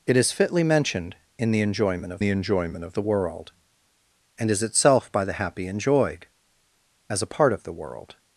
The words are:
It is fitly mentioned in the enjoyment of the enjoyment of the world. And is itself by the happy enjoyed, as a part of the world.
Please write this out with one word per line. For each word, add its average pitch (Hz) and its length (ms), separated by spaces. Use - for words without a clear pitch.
It 127 100
is 123 140
fitly 180 320
mentioned 147 520
in 113 140
the 107 100
enjoyment 95 500
of 87 100
the 101 100
enjoyment 92 520
of 85 100
the 107 80
world. 92 500
And 113 100
is 104 140
itself 127 480
by 101 140
the 95 80
happy 92 340
enjoyed, 101 580
as 104 120
a 107 60
part 139 260
of 95 100
the 87 100
world. 64 420